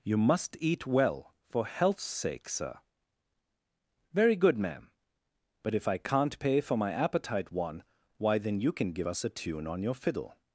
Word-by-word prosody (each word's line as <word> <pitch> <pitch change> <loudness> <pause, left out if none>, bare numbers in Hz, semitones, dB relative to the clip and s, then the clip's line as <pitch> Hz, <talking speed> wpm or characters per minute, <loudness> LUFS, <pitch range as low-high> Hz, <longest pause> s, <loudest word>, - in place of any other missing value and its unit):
You 110 +1 +1
must 115 +11 +3
eat 160 -2 0
well 130 +1 +2
for 115 -3 -1
health's 190 - +1
sake, - - -4
sir."" - - -4 1.3
Very 225 +2 +6
good, 190 - +6
ma'am. 90 -9 -4 0.7
But 110 0 -2
if 105 - -2
I 95 - +1
can't 135 +6 +1
pay 140 0 +3
for 125 - -1
my 105 -2 0
appetite - - -1
one"" 85 -2 -4 0.3
Why, 110 0 +3
then 105 -2 -2
you - - +3
can 90 -4 -3
give 90 -2 -3
us 85 0 -2
a - - -1
tune 80 -2 -6
on 85 +4 -5
your 120 +5 0
fiddle. 130 -1 -4
110 Hz, 175 wpm, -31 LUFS, 90-135 Hz, 1.3 s, Very